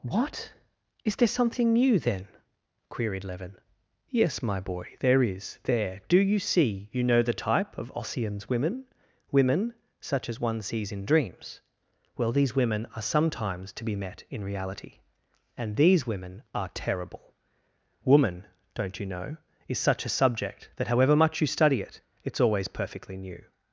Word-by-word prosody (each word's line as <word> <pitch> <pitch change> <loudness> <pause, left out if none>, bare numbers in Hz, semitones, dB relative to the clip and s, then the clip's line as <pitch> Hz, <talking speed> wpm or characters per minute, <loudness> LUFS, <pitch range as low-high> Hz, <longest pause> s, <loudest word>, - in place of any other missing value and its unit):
"What! 230 - -2 0.5
is 215 -2 +1
there 240 - +5
something 235 0 +2
new, 240 -3 +5
then?" 100 -8 -2 0.6
queried 100 -5 -3
Levin. 90 0 -9 0.5
"Yes, 225 - +2
my 100 -5 -2
boy, 90 -1 -7
there 130 0 +5
is! 95 -2 -6
There, 105 -6 -1
do 180 - +6
you 200 +2 +3
see, 110 - +1
you 125 -1 0
know 120 -1 +5
the 120 0 +1
type - - -1
of - - -7
Ossian's 105 -3 -4
women... 160 - -1 0.5
Women, 140 - +3 0.2
such 140 -5 -3
as 115 - -5
one 115 -2 -1
sees 105 0 -4
in 100 -1 -6
dreams... 150 - 0 0.6
Well, 115 -1 +1
these 140 0 +2
women 115 -4 +1
are 110 - -7
sometimes 110 - -1
to - - -10
be 110 -3 -2
met 95 -2 -8
in 100 - -6
reality... 95 0 -7 0.6
and 110 -3 -4
these 160 - +6
women 95 0 -6
are - - -3
terrible. 90 -1 -6 0.7
Woman, 105 -9 +5 0.3
don't 95 -2 -5
you 100 - -4
know, 95 - -7 0.3
is - - -2
such - - +2
a - - -1
subject 125 -4 0
that - - -2
however 130 +5 +5
much 160 +1 +4
you 155 - +4
study 145 -1 +4
it, - - -11 0.2
it's - - -5
always 105 -5 +3
perfectly 95 - -7
new." 95 -2 -10
120 Hz, 160 wpm, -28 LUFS, 100-150 Hz, 0.7 s, do